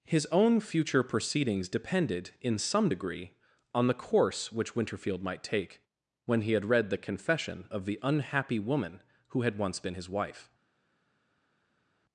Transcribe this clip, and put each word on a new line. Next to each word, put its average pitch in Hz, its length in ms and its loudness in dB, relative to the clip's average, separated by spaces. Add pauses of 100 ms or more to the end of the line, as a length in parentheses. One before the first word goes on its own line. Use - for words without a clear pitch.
His 156 280 2
own 220 280 6
future 151 440 2
proceedings 110 640 0
depended, 110 640 -2 (100)
in 117 160 0
some 202 320 2
degree, 90 460 -4 (420)
on 123 120 4
the 127 60 4
course - 580 2
which 110 240 -4
Winterfield 101 460 -2
might 92 220 -6
take, - 400 -4 (420)
when 117 160 2
he 110 120 0
had 101 120 2
read 113 240 4
the 98 80 0
confession 95 720 -4
of 101 160 -6
the 101 160 -2
unhappy 135 580 0
woman 101 440 -4 (260)
who 127 140 0
had 113 140 0
once 98 220 -2
been 92 160 -6
his 90 160 -10
wife. 92 400 -6 (1700)